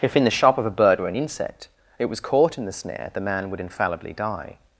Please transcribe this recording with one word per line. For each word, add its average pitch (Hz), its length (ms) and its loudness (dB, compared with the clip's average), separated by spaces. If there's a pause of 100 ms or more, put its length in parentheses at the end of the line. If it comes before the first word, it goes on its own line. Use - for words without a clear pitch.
If 135 160 2
in 139 60 6
the 113 80 4
shop 131 260 4
of 117 80 -2
a 110 60 -2
bird 95 300 4
or 92 80 -4
an 90 100 -4
insect - 540 -6 (300)
it 123 80 -2
was 113 140 -6
caught 151 380 2
in 117 80 -6
the 95 60 -6
snare, - 420 -10
the 98 60 -4
man 98 300 -2
would 95 100 -6
infallibly 87 520 -4
die. 101 460 -6 (220)